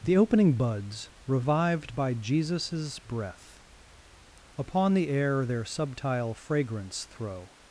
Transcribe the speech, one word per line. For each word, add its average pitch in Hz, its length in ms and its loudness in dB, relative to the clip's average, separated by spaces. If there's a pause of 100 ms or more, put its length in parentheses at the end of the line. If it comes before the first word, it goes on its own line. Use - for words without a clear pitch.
The 180 140 4
opening 208 380 6
buds 107 560 -4 (160)
revived 147 640 0
by 131 220 -2
Jesus' 156 840 -4
breath, - 600 -10 (1000)
Upon 190 380 2
the 175 140 2
air 139 360 2
their 120 180 -2
Subtile 127 720 -4
Fragrance 110 760 -4
throw. 92 440 -10 (200)